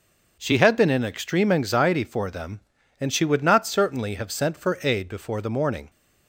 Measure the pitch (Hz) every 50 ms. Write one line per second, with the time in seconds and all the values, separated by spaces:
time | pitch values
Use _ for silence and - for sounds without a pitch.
0 | _ _ _ _ _ _ _ _ - - 147 120 160 220 226 233 214 156 131 127
1 | 120 107 - - - - - 175 208 208 185 160 123 101 117 117 143 175 180 151
2 | 110 - - 120 101 92 85 87 80 82 104 101 _ _ _ _ _ _ _ _
3 | 135 135 - - 165 151 147 139 143 165 202 226 - - - 202 202 185 135 127
4 | 110 104 101 92 113 101 - - 143 160 160 - - 190 170 - - 143 120 101
5 | 95 90 107 98 - - 110 107 104 110 113 131 151 147 110 76 71 71 _ _
6 | _ _ _ _ _